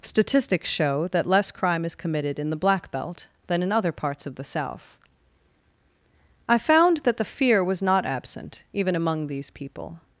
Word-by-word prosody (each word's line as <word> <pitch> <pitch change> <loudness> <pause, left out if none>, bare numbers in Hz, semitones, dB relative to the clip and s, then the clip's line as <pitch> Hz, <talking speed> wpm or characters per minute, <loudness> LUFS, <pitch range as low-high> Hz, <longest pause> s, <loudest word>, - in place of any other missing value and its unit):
Statistics 215 -5 +1
show 150 +1 0
that 175 -2 0
less 195 +2 +3
crime 170 -2 -1
is 165 - -5
committed 150 -4 -4
in 150 +1 -3
the 155 - -2
black 190 +3 +1
belt 170 +6 -8 0.2
than 175 -1 0
in 185 +2 -1
other 215 -6 +2
parts 145 -2 -6
of 140 -3 -9
the 135 - -10
South. 140 - -7 1.5
I 235 - +7
found 320 +5 +5
that 240 -3 +2
the 220 - 0
fear 230 -4 +3
was 185 0 -1
not 190 0 +3
absent - - -6
even 190 -3 0
among 160 -2 -1
these 140 -1 -8
people. 145 +4 -13
175 Hz, 175 wpm, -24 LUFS, 155-200 Hz, 1.5 s, I